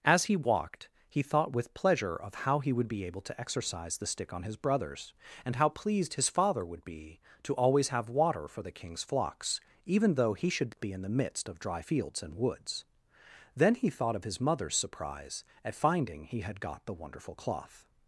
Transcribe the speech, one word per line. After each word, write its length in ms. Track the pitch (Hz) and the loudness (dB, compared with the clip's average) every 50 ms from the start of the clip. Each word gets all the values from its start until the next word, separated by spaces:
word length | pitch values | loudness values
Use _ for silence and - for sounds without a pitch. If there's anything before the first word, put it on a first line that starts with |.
| - | 8
As 200 | 147 165 180 - | 8 6 6 6
he 100 | - 208 | 2 2
walked 540 | 175 - 120 110 85 73 87 - _ - - _ _ _ | 2 4 2 2 2 0 -4 -12 _ -20 -20 _ _ _
he 140 | _ - 143 | _ -4 -4
thought 300 | 139 - - 151 160 - | -2 2 2 2 2 2
with 220 | - 120 120 - _ | 0 -2 -4 -4 _
pleasure 420 | - - 190 175 - 107 90 82 | 0 4 4 4 4 0 -4 -4
of 180 | - - 104 - | -6 -8 -10 -10
how 260 | - - 135 139 147 | -4 0 2 2 2
he 120 | 131 143 | 2 0
would 160 | 127 120 120 | 2 2 0
be 160 | 107 113 101 95 | 0 -2 -4 -6
able 160 | 87 87 98 | -6 -8 -8
to 220 | - - - - | -10 -8 -8 -8
exercise 560 | 120 - - - - - - 85 85 85 - | -8 -4 -4 -4 -2 -4 -6 -6 -6 -8 -6
the 80 | - - | -6 -4
stick 260 | - - - 95 - | -6 -4 -6 -6 -8
on 120 | 92 87 82 | -6 -8 -6
his 120 | 110 107 | -8 -8
brothers, 580 | - - 139 135 139 95 71 71 - - - _ _ - - - - - | -4 0 0 0 0 0 -4 -8 -12 -14 -16 _ _ -20 -20 -20 -10 -6
and 140 | 123 123 | -6 2
how 100 | 123 151 | 4 4
pleased 460 | 151 151 - - 208 214 202 175 - - | 4 2 0 -2 0 2 2 0 0 0
his 160 | - 127 - | 0 0 2
father 360 | - - 190 202 165 117 90 | 4 4 4 4 2 0 -4
would 200 | 85 85 80 _ | -6 -8 -10 _
be 340 | 90 82 78 78 78 87 _ _ - - _ - | -12 -10 -10 -12 -14 -18 _ _ -20 -20 _ -6
to 100 | - 143 | -4 0
always 340 | - 123 127 135 143 135 - | 4 6 6 6 6 4 4
have 180 | 131 120 117 | 0 -2 -2
water 400 | 117 120 139 160 170 - 85 73 | 0 2 2 4 4 2 -2 -6
for 160 | 73 - 113 95 | -8 -10 -10 -10
the 80 | 90 | -10
king's 320 | - - - 87 85 - - | -10 -10 -12 -10 -8 -10 -6
flocks, 560 | - 143 135 101 71 - _ - - - - _ _ _ _ _ | -2 0 0 0 0 -4 _ -4 -2 -2 -2 _ _ _ _ _
even 280 | - 180 208 220 214 156 | 0 2 4 4 4 6
though 200 | 131 120 113 104 | 6 4 4 2
he 160 | - - 180 | 2 0 0
should 300 | - - - 117 - _ | 0 0 -2 -2 -4 _
be 140 | - 101 95 | -6 -6 -6
in 80 | 92 | -6
the 80 | 95 95 | -4 0
midst 400 | 110 135 127 - - - - - | 0 0 0 0 -4 -6 -6 -6
of 100 | 87 - | -8 -6
dry 220 | - 101 87 85 | -4 -4 -4 -4
fields 420 | - - 160 139 87 69 - - | -2 -2 -2 -2 -2 -2 -6 -8
and 140 | - 78 76 | -10 -8 -4
woods. 500 | 95 123 123 78 - - - - - - _ _ _ _ _ _ - - - - - - - _ | -2 -2 -2 -2 -4 -10 -10 -10 -10 -12 _ _ _ _ _ _ -20 -20 -20 -20 -20 -20 -18 _
Then 180 | 120 151 202 240 | 4 6 6 6
he 160 | - - 180 | 4 2 0
thought 260 | - - 127 117 113 | 0 2 0 0 0
of 80 | 98 87 | -2 -4
his 160 | 110 90 - | -6 -4 0
mother's 380 | 123 147 165 127 92 73 - | 0 0 0 0 -2 -2 -2
surprise 680 | - - - - - 80 73 71 71 71 69 - - - - - - _ | -2 -2 -4 -6 -8 -6 -6 -6 -8 -10 -12 -12 -14 -14 -16 -20 -10 _
at 80 | 110 - | -8 -2
finding 520 | - - 151 175 175 135 95 80 76 76 | 2 2 4 4 4 0 -2 -4 -12 -10
he 160 | - - 117 | -6 -6 -4
had 200 | 101 - 98 98 | -4 -6 -6 -6
got 240 | - 87 73 - _ | -6 -8 -8 -8 _
the 80 | - 98 | -10 -8
wonderful 420 | 80 82 67 - - - - - | -8 -10 -12 -12 -12 -12 -14 -14
cloth. 540 | - - 127 98 73 - - - - - _ _ _ _ | -6 -4 -4 -4 -4 -6 -12 -20 -20 -20 _ _ _ _